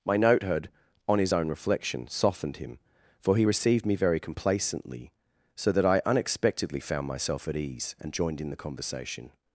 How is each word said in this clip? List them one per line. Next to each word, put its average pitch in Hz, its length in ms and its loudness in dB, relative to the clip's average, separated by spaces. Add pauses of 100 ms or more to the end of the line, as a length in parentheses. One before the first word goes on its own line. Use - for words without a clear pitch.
My 101 120 2
note 113 260 6
had, 87 260 -2 (380)
on 104 120 4
his 95 140 4
own 85 160 2
reflection, 78 600 -2
softened 85 500 -2
him, 62 220 -12 (400)
for 98 160 4
he 110 100 4
received 113 420 4
me 101 100 2
very 87 240 2
complacently; 78 920 -4 (440)
so - 160 0
that 92 140 4
I 95 200 6
unexpectedly 101 720 0
found 71 280 -4
myself 69 400 -4
at 73 80 -4
ease, 69 440 -6
and 78 140 -8
joined 82 260 -2
in 76 120 -4
the 71 60 -6
conversation. 64 760 -10 (240)